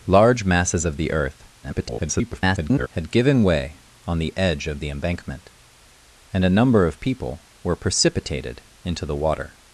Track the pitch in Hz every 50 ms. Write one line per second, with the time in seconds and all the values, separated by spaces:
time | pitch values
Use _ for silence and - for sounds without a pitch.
0 | - - 92 98 110 120 123 120 101 95 87 87 90 - - 90 76 85 71 71
1 | 80 - - 80 71 65 - - - - _ - - - - - - - 58 -
2 | 82 76 - - - - - - - 95 95 95 78 76 131 - - - - 90
3 | 80 - - 113 123 143 143 127 107 92 82 73 65 69 - - - - - -
4 | _ - 87 82 80 76 - - 95 92 82 73 - 82 76 71 78 73 71 69
5 | 67 85 87 - - - 69 65 - - - _ - _ _ _ - - - _
6 | _ - _ _ _ - - 95 92 92 92 104 123 135 117 104 90 80 - -
7 | - 131 131 - - 60 67 - - _ _ _ - 90 82 - - 95 - -
8 | - 170 - 110 - - 78 67 64 62 60 - - - - - - 92 82 -
9 | - 73 73 71 76 78 73 62 69 69 - _ _ _